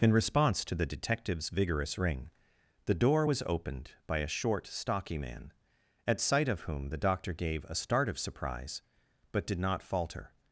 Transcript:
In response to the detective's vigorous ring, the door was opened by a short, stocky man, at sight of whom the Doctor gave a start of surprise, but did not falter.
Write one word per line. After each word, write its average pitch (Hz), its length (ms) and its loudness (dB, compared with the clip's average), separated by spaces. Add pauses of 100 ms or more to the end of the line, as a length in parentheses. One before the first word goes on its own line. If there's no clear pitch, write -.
In 113 100 8
response 127 540 4
to - 80 -4
the 82 140 0
detective's - 600 -2
vigorous 85 500 0
ring, 73 320 0 (540)
the 101 100 4
door 147 320 4
was 151 220 0
opened 69 480 -4 (120)
by 80 120 0
a 76 100 0
short, 104 400 -2
stocky 95 500 -4
man, 64 340 -8 (540)
at 117 140 2
sight 143 280 2
of 101 140 0
whom 71 280 -4
the 78 60 -4
Doctor 95 360 0
gave 80 320 -2
a 85 100 -10
start 123 340 0
of 85 80 -4
surprise, - 640 -6 (520)
but 101 120 2
did 92 140 -2
not 95 240 0
falter. - 500 -4 (200)